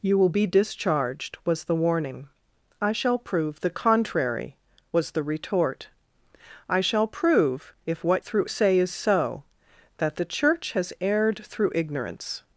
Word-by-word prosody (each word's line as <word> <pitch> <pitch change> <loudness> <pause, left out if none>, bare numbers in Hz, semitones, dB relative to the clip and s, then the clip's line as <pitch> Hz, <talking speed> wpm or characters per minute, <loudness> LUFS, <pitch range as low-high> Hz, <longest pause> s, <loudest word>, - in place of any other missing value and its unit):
"You 195 0 +3
will 190 -1 +6
be 205 +4 +2
discharged," 155 - 0
was 165 -2 0
the 170 - +1
warning. 160 -5 -1 0.5
"I 205 0 +2
shall 245 +2 +1
prove 155 -9 -3
the 180 - +1
contrary," 175 - +1 0.3
was 170 -1 +1
the 160 - -1
retort. 155 +4 -2 0.8
"I 185 0 +2
shall 215 +4 +3
prove, 160 - +1
if 165 0 -4
what 180 +2 +2
through 215 - -1
say 195 -4 +3
is 180 0 +2
so, 190 -7 0 0.5
that 155 -2 -1
the 175 - -1
Church 295 - +1
has 185 -4 -2
erred 215 +2 +1
through 210 - -1
ignorance. 145 -7 -4
180 Hz, 150 wpm, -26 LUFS, 155-210 Hz, 0.8 s, will